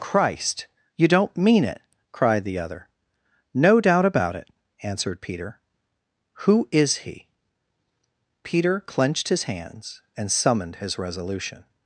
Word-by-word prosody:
"Christ! 450 Hz, -, -1 dB, 0.3 s
You 165 Hz, -, +6 dB
don't 180 Hz, +3 st, +3 dB
mean 215 Hz, +4 st, +5 dB
it!" -, -, -5 dB, 0.3 s
cried 110 Hz, -3 st, +1 dB
the 95 Hz, -2 st, -6 dB
other. 85 Hz, -2 st, -11 dB, 0.6 s
"No 185 Hz, -, +6 dB
doubt 185 Hz, -4 st, +4 dB
about 90 Hz, -, +1 dB
it," 85 Hz, -, -13 dB, 0.3 s
answered 100 Hz, -2 st, -5 dB
Peter. 90 Hz, -4 st, -11 dB, 0.8 s
"Who 210 Hz, +4 st, +4 dB
is 150 Hz, -4 st, +3 dB
he?" -, -, -15 dB, 1.1 s
Peter 175 Hz, +3 st, 0 dB
clenched 145 Hz, -5 st, -1 dB
his 185 Hz, -2 st, +1 dB
hands 105 Hz, +2 st, -11 dB, 0.2 s
and 105 Hz, -3 st, -6 dB
summoned 95 Hz, -4 st, +1 dB
his 100 Hz, -3 st, -6 dB
resolution. 90 Hz, +1 st, -8 dB
115 Hz, 125 wpm, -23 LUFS, -, 1.1 s, You